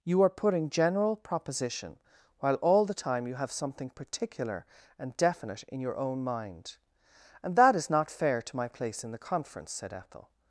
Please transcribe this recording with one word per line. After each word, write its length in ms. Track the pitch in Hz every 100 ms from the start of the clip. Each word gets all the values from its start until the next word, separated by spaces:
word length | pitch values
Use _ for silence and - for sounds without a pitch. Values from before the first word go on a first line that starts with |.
"You 180 | 175 185
are 60 | 190
putting 420 | - 214 180 156
general 440 | 170 165 190 214
proposition, 840 | 214 - 165 - 131 123 - 87 - _ _ _ _
while 160 | 135
all 300 | 139 170 196
the 100 | 208
time 320 | 202 139 123 123
you 80 |
have 160 | 127 135
something 400 | - 143 - 131
particular 760 | - 143 - 233 - 117 92 - - - -
and 180 | 131
definite 480 | - 175 170 110 104 -
in 120 | 131
your 160 | 127
own 280 | - 131 131
mind; 540 | 127 117 107 85 - - _ _ _ _ - -
and 120 | 180
that 200 | 180 254
is 140 | 202 -
not 200 | 156 156
fair 320 | - 151 120
to 140 | -
my 120 | 127 120
place 360 | - 120 104
in 80 | 117
the 80 | 113
conference," 520 | - 180 139 - -
said 220 | - 98
Ethel. 380 | 95 - 60 - _ _